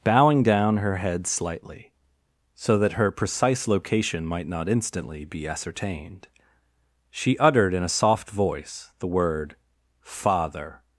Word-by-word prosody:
Bowing 135 +5 +6
down 105 -2 +4
her 100 -2 -1
head 90 -2 -4
slightly, - - -5 0.6
so 110 - +2
that 105 0 +1
her 105 -3 +2
precise 125 +5 0
location 100 -4 0
might 85 +1 -6
not 85 0 -5
instantly 90 -9 -3
be 80 -1 -10
ascertained, 85 +2 -8 0.8
she 130 +1 0
uttered 135 -11 +5
in 90 -1 -1
a - - -3
soft 110 +7 +2
voice 100 -2 -4
the 95 - -5
word 85 -4 -2 0.4
"FATHER!" - - -3
100 Hz, 130 wpm, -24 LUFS, 85-110 Hz, 0.8 s, Bowing